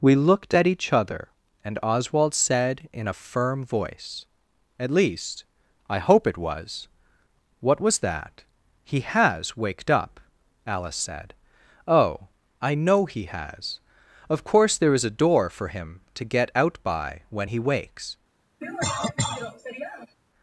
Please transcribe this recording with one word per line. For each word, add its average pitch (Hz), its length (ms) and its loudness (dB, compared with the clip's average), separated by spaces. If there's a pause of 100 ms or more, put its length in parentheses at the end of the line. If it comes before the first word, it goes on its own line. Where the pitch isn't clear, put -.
We 135 120 8
looked 170 400 2
at 175 100 4
each 185 260 0
other, 113 360 0 (360)
and 104 200 -6
Oswald 127 500 0
said 127 580 0
in 110 160 -6
a 95 60 -2
firm 131 500 -4
voice - 640 -6 (540)
(at 127 100 -4
least, 143 540 -2 (480)
I 98 80 0
hope 208 260 6
it 87 140 -2
was) 80 480 -8 (720)
'What 135 200 2
was 208 200 0
that?' - 440 -6 (400)
'He 139 180 -2
HAS 117 540 0
waked 110 360 -4
up,' 117 280 0 (460)
Alice 92 300 -4
said. - 400 -8 (520)
'Oh, 123 420 2 (340)
I 135 100 -2
know 180 320 2
he 113 200 -8
has. - 540 -12 (480)
Of 156 160 -2
course 214 320 4
there 147 200 4
is 120 80 0
a 113 80 -2
door 127 400 2
for - 160 -8
him 85 340 -10 (140)
to - 100 -8
get 120 300 0
out 151 260 2
by 76 480 -4
when 101 200 -6
he 117 120 -4
wakes. - 600 -6 (2250)